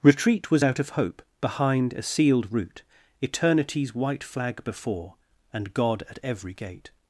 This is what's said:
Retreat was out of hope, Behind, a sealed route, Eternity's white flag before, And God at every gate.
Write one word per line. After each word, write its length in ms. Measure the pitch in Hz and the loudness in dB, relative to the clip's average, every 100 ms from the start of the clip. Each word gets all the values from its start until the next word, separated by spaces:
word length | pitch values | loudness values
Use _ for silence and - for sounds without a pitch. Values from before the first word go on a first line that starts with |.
Retreat 460 | 143 143 233 220 - | 8 6 2 2 2
was 160 | 156 | 4
out 160 | 139 127 | 4 0
of 100 | 139 | -4
hope, 320 | - 92 - _ _ | -2 -2 -4 _ _
Behind, 520 | 123 - 139 131 127 | -6 0 0 2 0
a 80 | - | -4
sealed 500 | - - 151 127 104 | -4 2 4 4 2
route, 320 | 113 90 - _ _ _ _ | -2 -4 -12 _ _ _ _
Eternity's 720 | 135 - 170 160 143 151 135 | -8 0 2 2 0 -4 -4
white 280 | 110 135 139 | -4 -4 -4
flag 400 | - 135 123 113 | -8 -6 -6 -6
before, 520 | - - 123 92 87 - _ _ _ | -10 -6 -6 -6 -8 -18 _ _ _
And 180 | 110 98 | -8 -6
God 320 | - 117 110 - | -2 0 -2 -8
at 80 | - | -12
every 300 | 131 107 95 | -10 -8 -10
gate. 380 | 90 101 92 - _ | -12 -14 -14 -20 _